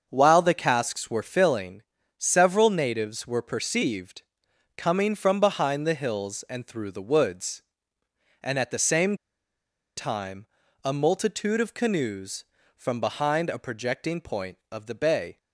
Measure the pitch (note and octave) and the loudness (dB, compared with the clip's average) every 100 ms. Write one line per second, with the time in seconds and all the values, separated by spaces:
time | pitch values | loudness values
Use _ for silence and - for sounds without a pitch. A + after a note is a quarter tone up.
0 | _ C3 C#3+ E3+ F3 E3 D3+ A#2+ A#2+ - | _ 4 8 8 6 2 2 2 0 -6
1 | - A2+ - F3 F#3 A#2 F#2 F#2+ _ _ | -4 -4 -2 2 2 2 -6 -14 _ _
2 | _ _ - F3+ F3+ F#3+ A3 F#3 C3+ A2+ | _ _ 0 6 6 6 4 4 0 0
3 | G#2+ A2+ - A#2+ - A#2 - A#3+ E3 G2 | -4 -6 -4 -4 -2 -6 -2 0 0 -2
4 | F2+ - _ _ _ _ _ - E3+ F#3 | -8 -18 _ _ _ _ _ -4 0 2
5 | G#3 G#3 F#3+ G3 G3+ - C#3+ C#3+ D#3 D3+ | 0 0 0 2 0 2 0 0 -2 -2
6 | C#3 G#2 G2+ - - B2+ A#2+ A#2 G2+ F#2+ | -2 -4 -6 -10 -12 -12 -10 -10 -8 -10
7 | G2 D3+ A#2 F2+ - - _ _ _ _ | 0 2 2 -2 -12 -12 _ _ _ _
8 | _ _ _ _ B2+ C#3 B2 A#2 - D#3+ | _ _ _ _ -4 -2 -2 -2 0 2
9 | F#3 G3+ _ _ _ _ _ _ _ - | 2 -2 _ _ _ _ _ _ _ -10
10 | D3 G#2+ F#2+ F#2+ G#2+ _ _ _ C3+ C#3+ | -6 -4 -6 -12 -18 _ _ _ -6 0
11 | D3+ F#3 G#3+ - G#3 A3 A3+ - A#3+ F#3 | 0 2 -2 -2 -2 -2 -2 -2 -2 0
12 | A#2+ G2 F#2+ - _ _ _ _ - A#2+ | -2 -6 -10 -14 _ _ _ _ -6 -2
13 | A2 - D3 D#3 E3+ - - A2 A#2+ C3+ | -4 -2 -2 0 -2 -6 -10 -6 -4 -4
14 | D#3+ E3 - G#2+ F#2 - _ A2 G#2+ G#2+ | -6 -6 -6 -6 -6 -12 _ -14 -12 -2
15 | D3+ C#3+ F2 - _ | 0 0 -2 -14 _